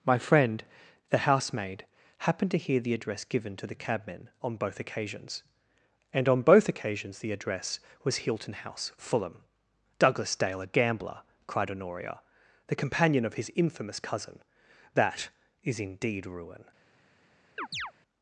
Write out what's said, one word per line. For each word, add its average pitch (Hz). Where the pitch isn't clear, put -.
My 127
friend, 120
the 139
housemaid, 107
happened 180
to 180
hear 139
the 117
address 110
given 107
to -
the 104
cabmen 107
on 117
both 101
occasions; -
and 131
on 131
both 180
occasions 104
the 110
address 101
was -
Hilton 113
House, -
Fulham." -
"Douglas 123
Dale 95
a 92
gambler!" 110
cried 101
Honoria; 90
"the 151
companion 143
of 104
his -
infamous 113
cousin! -
That -
is 110
indeed 95
ruin." 87